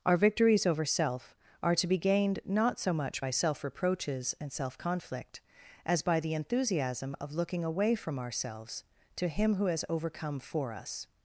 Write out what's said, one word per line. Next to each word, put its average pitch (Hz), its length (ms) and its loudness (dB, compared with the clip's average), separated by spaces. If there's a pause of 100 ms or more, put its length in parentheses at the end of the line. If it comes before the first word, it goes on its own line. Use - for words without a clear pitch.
Our 180 120 6
victories 214 480 6
over 160 180 2
self 135 520 0 (260)
are 170 140 2
to 175 100 2
be 180 120 2
gained 196 460 2
not 220 360 0
so - 120 0
much 147 320 -2
by 131 120 -2
self 151 340 0
reproaches 143 760 -2
and 143 120 -6
self 131 240 -4
conflict 170 640 -6 (460)
as 170 160 2
by 165 180 2
the 156 140 -2
enthusiasm 151 880 0
of 147 120 -8
looking 170 320 -2
away 190 300 2
from 151 240 -2
ourselves 120 680 -8 (320)
to 180 120 -2
Him 214 260 2
who 196 120 0
has 165 220 0
overcome 156 500 -4
for 131 360 -4
us. - 320 -10 (180)